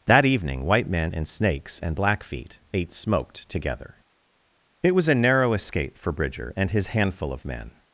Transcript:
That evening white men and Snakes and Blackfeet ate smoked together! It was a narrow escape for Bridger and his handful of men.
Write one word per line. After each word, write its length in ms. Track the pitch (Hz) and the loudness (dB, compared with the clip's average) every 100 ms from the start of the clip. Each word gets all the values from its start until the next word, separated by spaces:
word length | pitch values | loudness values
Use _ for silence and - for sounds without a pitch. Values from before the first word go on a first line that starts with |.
That 200 | - 127 | 6 4
evening 400 | 135 131 78 65 | 6 0 -2 -4
white 240 | 71 110 - | 0 0 2
men 240 | 87 80 | -2 -2
and 140 | 85 78 | -2 -6
Snakes 520 | - 107 71 - - | 0 0 0 -4 -4
and 120 | 82 | -4
Blackfeet 680 | 78 101 104 - 62 - - _ | 0 0 -2 -6 -12 -12 -20 _
ate 200 | 98 87 | -4 -4
smoked 560 | - 110 95 - - - | -4 0 0 -2 -14 -8
together! 480 | 90 71 62 - - _ _ _ _ _ _ _ _ | -4 -4 -6 -12 -20 _ _ _ _ _ _ _ _
It 120 | 180 | 2
was 140 | 185 160 | 4 4
a 60 | |
narrow 380 | 131 120 131 123 | 4 4 4 4
escape 460 | 107 - 85 67 - | 2 0 -2 -4 -4
for 140 | 90 | -6
Bridger 420 | 78 71 - 58 - | -2 -4 -4 -10 -4
and 140 | 95 | 0
his 180 | 110 92 | 0 0
handful 440 | 110 98 - 73 | 0 0 -2 -8
of 120 | 65 | -6
men. 280 | - 60 55 _ _ | -8 -10 -12 _ _